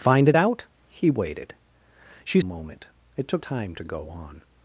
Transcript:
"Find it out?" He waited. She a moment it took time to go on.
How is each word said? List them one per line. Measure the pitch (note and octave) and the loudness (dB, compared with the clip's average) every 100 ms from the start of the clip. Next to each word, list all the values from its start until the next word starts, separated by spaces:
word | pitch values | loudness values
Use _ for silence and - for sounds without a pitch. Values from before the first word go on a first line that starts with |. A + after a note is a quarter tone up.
"Find | B2+ C3+ C#3 | 6 6 6
it | D#3 | 6
out?" | G3+ A#3+ - _ _ | 2 0 -10 _ _
He | - E3+ | 0 0
waited. | B2+ E2 D2 - - _ _ _ _ - - | 0 -4 -8 -14 -18 _ _ _ _ -20 -18
She | - F#3+ | 0 0
a | |
moment | F#2+ E2+ D#2 - - _ _ - | 0 -6 -12 -16 -20 _ _ -10
it | C3+ | -4
took | F3 | -6
time | - C3 G2+ E2 | -4 -6 -6 -10
to | |
go | D#2+ E2 D2+ | -10 -10 -10
on. | E2+ D#2 D2 _ _ | -14 -16 -18 _ _